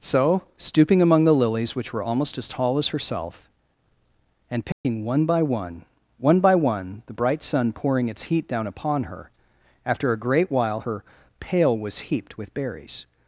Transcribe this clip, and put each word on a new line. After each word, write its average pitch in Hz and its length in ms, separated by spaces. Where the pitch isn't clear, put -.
"So, 151 380
stooping 160 420
among 165 260
the 156 100
lilies, 113 400
which 120 180
were 113 80
almost 120 380
as - 80
tall 131 320
as 143 80
herself, 90 560
and 120 160
picking 113 400
one 139 220
by 165 160
one, 92 420
one 151 220
by 185 160
one, 107 500
the - 80
bright 123 300
sun 123 280
pouring 131 360
its 110 160
heat 165 240
down 113 180
upon 139 400
her, 87 240
after 127 260
a 113 80
great 131 300
while 113 320
her 110 240
pail 156 360
was 104 220
heaped - 380
with 107 160
berries. 107 540